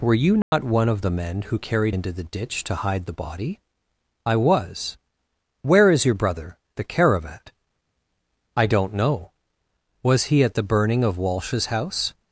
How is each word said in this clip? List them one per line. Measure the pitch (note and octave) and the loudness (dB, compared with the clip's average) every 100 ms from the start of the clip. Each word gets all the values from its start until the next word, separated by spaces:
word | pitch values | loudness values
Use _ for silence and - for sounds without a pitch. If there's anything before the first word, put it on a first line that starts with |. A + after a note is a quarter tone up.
Were | A#2 | 2
you | A2+ D#3 | 2 4
not | G#3+ - D#3 | 2 2 -2
one | C3 A2+ A2+ | 0 2 2
of | G#2+ | 2
the | F#2+ | 0
men | F2 E2+ F#2 | -2 -4 -6
who | G#2 A2+ | -4 -6
carried | - A2 G#2+ | -2 -2 0
into | G2 F2+ | -2 -4
the | F2 | -8
ditch | E2 F#2+ G#2+ - | -8 -8 -8 -8
to | - | -6
hide | F2+ G2+ G2 | -4 -2 -4
the | F2+ E2+ | -6 -10
body? | D#2+ E2+ B2 G#3 _ _ _ _ _ _ | -10 -8 -8 -8 _ _ _ _ _ _
I | A#2 A2+ | 0 2
was. | B2+ F3+ F2+ - - - _ _ _ _ _ _ | 4 2 0 -12 -14 -14 _ _ _ _ _ _
Where | C3 F#3+ G3+ | 4 6 6
is | D#3 | 6
your | C3 | 2
brother, | G#2 G2+ E2 E2 - _ - | 2 -2 -2 -10 -18 _ -12
the | |
Caravat? | - - E3+ F#2 D2+ - - _ _ _ _ _ _ _ _ _ _ | -6 2 2 2 -4 -16 -20 _ _ _ _ _ _ _ _ _ _
I | - | -2
don't | A2 G#2+ F#2+ | 2 2 0
know. | G2 A#2+ A#2 E2 _ _ _ _ _ _ _ | -2 -2 -2 -8 _ _ _ _ _ _ _
Was | B2 C3 | 0 0
he | - D3 | 2 2
at | B2 | 2
the | - | 0
burning | G2+ G#2+ G#2+ A#2+ | 0 0 2 2
of | A#2 F2+ | 0 0
Walsh's | F#2 F#2 - A#2 | -2 -2 -4 -4
house | - A2+ A2+ - - _ _ | -4 -4 -4 -6 -6 _ _